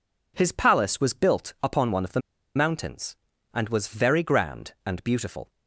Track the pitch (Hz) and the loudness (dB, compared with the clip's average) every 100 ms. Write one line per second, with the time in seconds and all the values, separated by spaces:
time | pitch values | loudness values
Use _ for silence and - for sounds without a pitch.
0 | _ _ _ - 180 - 247 175 101 - | _ _ _ -2 -2 4 4 4 2 0
1 | 135 - 190 107 - - 139 151 120 92 | -2 2 2 2 -2 -6 -2 0 0 0
2 | 92 127 - _ _ 139 156 160 76 - | -2 -4 -6 _ _ -2 -2 -2 -8 -10
3 | - - _ _ _ 117 110 110 - 107 | -16 -16 _ _ _ -4 -2 -2 -4 0
4 | 123 160 165 131 80 60 55 _ - 90 | 2 2 2 2 0 -8 -16 _ -6 -4
5 | - 120 - - - _ | -2 -2 -4 -10 -16 _